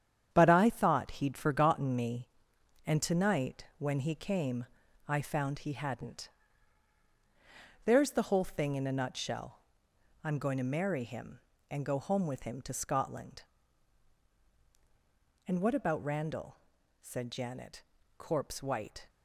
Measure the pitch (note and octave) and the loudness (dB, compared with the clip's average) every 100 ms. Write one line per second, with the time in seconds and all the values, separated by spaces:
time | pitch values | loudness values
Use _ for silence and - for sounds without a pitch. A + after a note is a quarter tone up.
0 | _ _ _ - E3 F3 A3+ - F#3+ C#3 | _ _ _ 8 10 10 6 4 2 2
1 | - - C#3 - D#3 C#3+ D3+ D#3 C#3 B2 | 0 -4 -4 0 -2 4 4 4 0 -2
2 | A#2+ A#2+ - _ _ _ _ - - D#3 | -2 -6 -10 _ _ _ _ -12 -2 0
3 | - E3+ G3+ F3 B2+ - - _ C#3+ C#3+ | 2 2 2 2 -2 -6 -20 _ -2 0
4 | C#3+ D#3 - G3 C#3 B2 A#2+ - _ _ | -2 -4 -2 -2 -2 -4 -8 -16 _ _
5 | - D3 - D3+ C#3 C#3+ D3+ B2 C#3+ B2 | -4 -4 0 -2 -2 -4 -6 -6 -6 -6
6 | A#2 - - _ _ _ _ _ _ _ | -10 -12 -16 _ _ _ _ _ _ _
7 | _ _ _ _ - - - - - B3 | _ _ _ _ -20 -20 -20 -6 4 6
8 | D4 - A3 F#3+ F#3 - C#3+ C#3 C3+ C3+ | 6 0 2 2 2 -2 -2 0 0 0
9 | C3 - - A#2 B2 - _ _ _ _ | -2 -4 -6 -6 -8 -16 _ _ _ _
10 | _ _ D#3 D3 C#3 C3 B2+ D3 G3 D#3 | _ _ -4 -2 0 0 -2 0 0 -2
11 | A#2 A#2 A2 C3+ _ _ _ C#3+ C#3 C#3 | -4 -8 -12 -16 _ _ _ -6 -2 -2
12 | - G3 E3 C3 A#2+ C3 - C3 - C3+ | 0 0 0 -2 -6 -8 -8 -6 0 0
13 | - B2 - - - _ _ _ _ _ | 0 -6 -12 -16 -20 _ _ _ _ _
14 | - _ _ _ _ _ _ _ _ _ | -20 _ _ _ _ _ _ _ _ _
15 | _ _ _ _ - F3+ G#3 C4+ F3 D#3 | _ _ _ _ -4 0 2 2 0 0
16 | C3+ D3 D#3 B2+ - - _ _ _ _ | -2 -2 -2 -6 -8 -18 _ _ _ _
17 | - B2+ B2 B2+ B2 B2+ A#2 - _ _ | -8 -6 -6 -6 -6 -8 -14 -18 _ _
18 | _ _ - D3+ - - C3+ A#2+ G2+ - | _ _ -4 -2 -2 -8 -4 -4 -4 -14
19 | - _ | -20 _